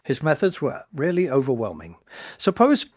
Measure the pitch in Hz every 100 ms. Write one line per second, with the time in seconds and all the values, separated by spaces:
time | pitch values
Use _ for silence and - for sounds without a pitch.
0 | - 131 156 151 196 - 143 - - 151
1 | 160 180 180 135 131 120 107 78 82 -
2 | _ - - - - 180 - 285 -